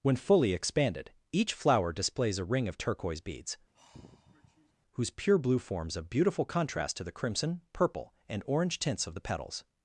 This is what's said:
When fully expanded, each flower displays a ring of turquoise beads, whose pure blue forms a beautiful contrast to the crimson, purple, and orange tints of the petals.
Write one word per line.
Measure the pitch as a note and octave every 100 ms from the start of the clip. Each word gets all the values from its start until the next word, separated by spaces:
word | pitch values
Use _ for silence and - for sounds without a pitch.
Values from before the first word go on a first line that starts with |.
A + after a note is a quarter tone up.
When | C3+
fully | B2+ - G3 A2+
expanded, | F2+ - - C3+ D2 - _ _
each | F3 A3
flower | - D3+ A#2+ F2
displays | D#2+ - - A#2 F#2+
a |
ring | F2+ B2+ A2
of |
turquoise | - - G#2 F2 D#2+
beads, | - C2 - - _ _ - - - - _ _ _ _ _ _ _
whose | - A#2
pure | - - G3+
blue | B2+ B2
forms | - F2+ D#2+ E2+
a |
beautiful | E2 B2 F#3 - D3+
contrast | F3 D#3+ - D2 -
to |
the | E2+
crimson, | - B2+ G#2 D#3 F3 _
purple, | - F3+ - - _ -
and | G#2 -
orange | C#3+ F3+ -
tints | D#3+ G#2+ -
of |
the | D#2+
petals. | - F2 B1 - _ _